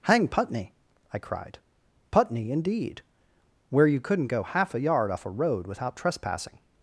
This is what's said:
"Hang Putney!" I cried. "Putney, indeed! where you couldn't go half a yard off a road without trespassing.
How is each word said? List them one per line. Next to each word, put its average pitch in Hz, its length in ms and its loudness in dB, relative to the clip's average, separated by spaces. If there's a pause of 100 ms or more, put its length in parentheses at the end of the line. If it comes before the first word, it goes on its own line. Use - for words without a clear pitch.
"Hang 214 220 6
Putney!" 117 460 -2 (400)
I 107 60 -6
cried. - 400 -8 (520)
"Putney, 120 400 2
indeed! 165 520 -2 (680)
where 147 180 6
you 143 140 4
couldn't 165 280 0
go 117 140 0
half - 320 -2
a 120 60 -2
yard 135 300 2
off 90 140 -4
a 104 60 -6
road 107 360 -2
without 120 300 -8
trespassing. - 640 -6 (220)